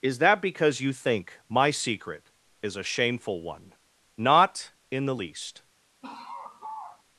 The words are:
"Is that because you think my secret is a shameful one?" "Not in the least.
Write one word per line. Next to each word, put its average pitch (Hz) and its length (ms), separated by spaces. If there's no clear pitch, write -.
"Is 131 160
that 185 240
because 156 400
you 135 120
think 113 540
my 131 220
secret 101 640
is 101 120
a 98 60
shameful 117 640
one?" 85 320
"Not 147 560
in 135 140
the 135 120
least. - 500